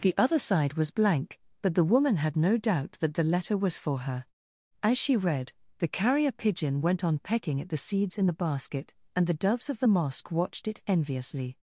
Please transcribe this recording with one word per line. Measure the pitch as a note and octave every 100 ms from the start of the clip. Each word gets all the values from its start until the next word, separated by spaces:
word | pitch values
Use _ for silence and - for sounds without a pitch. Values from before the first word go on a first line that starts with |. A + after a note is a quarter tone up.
The | F#3+ F#3
other | A#3+ D#4+
side | - E3+ C#3+
was | D#3 D#3
blank, | - G#3+ D3+ - - - _
but | G3
the | E3
woman | D#3+ B3 C#4+ F3+
had | D#3 D#3
no | E3+ A3+
doubt | - D#3+ C#3+ -
that | D#3 D3+
the |
letter | D#3+ F3 - G3+
was | G3 -
for | - C3+
her. | C3 B2+ - _ _ _ _ _
As | G#3+ B3
she | - A#3+
read, | F#3 C#3 C3 _ - _
the | E3
carrier | - G#3+ C#4 D4+
pigeon | - A3 F3 D3 C#3+
went | D#3+ F3+
on | E3+ D3+
pecking | - A3+ - C#3
at | -
the | D#3
seeds | - G3 G3+ G#3
in |
the | F#3+
basket, | E3+ E3 C#3+ - C#3 - _ _
and | -
the | E3+
doves | D#3+ F#3+ A#3 -
of | A#3+
the |
mosque | B3 F#3+ C#3+ - -
watched | E3 F3 - -
it | G#3+
enviously. | - F3+ D3 B2+ B2+ C3+ B2+ - _